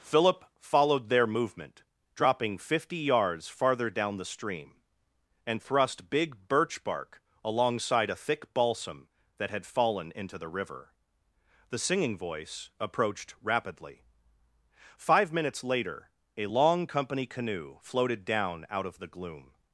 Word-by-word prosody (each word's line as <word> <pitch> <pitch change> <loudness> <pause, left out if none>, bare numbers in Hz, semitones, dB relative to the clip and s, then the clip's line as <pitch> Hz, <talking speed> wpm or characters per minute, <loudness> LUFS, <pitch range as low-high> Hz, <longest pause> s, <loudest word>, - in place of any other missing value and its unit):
Philip 185 +4 +5 0.2
followed 145 -5 +4
their 125 +1 +6
movement, 110 - -4 0.3
dropping 110 -6 +3
fifty 160 - -2
yards 90 - +2
farther 130 -3 +2
down 105 -2 -2
the 90 - -8
stream, - - -8 0.6
and 115 -2 -2
thrust 130 -10 +1
big 140 - -1
birch - - +3
bark - - -6 0.2
alongside 120 0 +2
a - - -2
thick 150 - -4
balsam 110 - 0 0.3
that 100 -1 -3
had 105 -4 -5
fallen 110 -9 0
into 95 -3 -9
the 80 - -10
river. 95 +1 -8 0.8
The - - -4
singing 175 - +1
voice 80 -3 -8
approached - - -2
rapidly. - - -3 0.9
Five 205 -5 +5
minutes 160 -6 -1
later 125 -2 -2 0.3
a 105 - -2
long 155 +11 +4
company 135 -3 -2
canoe 100 - -6
floated 125 -6 -1
down 95 -7 -1
out 95 -2 -3
of 90 - -9
the - - -10
gloom. 80 -7 -13
115 Hz, 135 wpm, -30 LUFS, 95-135 Hz, 0.9 s, their